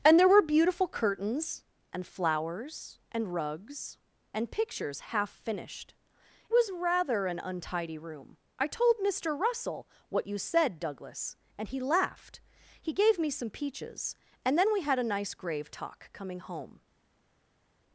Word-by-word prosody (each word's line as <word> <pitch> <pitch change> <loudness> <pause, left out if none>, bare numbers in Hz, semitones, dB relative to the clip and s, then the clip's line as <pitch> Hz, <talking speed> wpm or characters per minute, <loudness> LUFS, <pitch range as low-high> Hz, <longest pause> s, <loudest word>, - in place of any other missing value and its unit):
And 315 +3 +11
there 370 +1 +9
were 410 +2 +11
beautiful 335 +4 +4
curtains, 220 - -1 0.3
and 180 -1 -5
flowers, 170 - -2
and 225 -6 -2
rugs, 170 - -5 0.4
and 225 +2 -2
pictures 275 - -3
half 205 -2 +1
finished. 220 0 -7 0.6
Was 470 -2 +5
rather 345 - +2
an 175 -1 -2
untidy 175 -3 -5
room. 155 -3 -13 0.2
I 265 - +3
told 470 +7 +4
Mister 335 -6 0
Russell 470 +7 -1 0.2
what - - 0
you 205 0 -4
said, 275 - +2
Douglas; 150 -6 -6 0.2
and 215 0 -5
he 265 +1 -4
laughed. 315 +9 0 0.4
He 315 - -4
gave 420 0 +6
me 320 -2 +1
some 245 -5 -3
peaches, 285 +4 -5 0.3
and 260 +3 +3
then 385 +5 +5
we 415 - +2
had 285 -6 +2
a 240 -2 0
nice 200 -1 -1
grave 150 -5 -5
talk - - -11
coming 185 -2 -8
home.' 185 - -10
245 Hz, 145 wpm, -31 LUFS, -, 0.6 s, And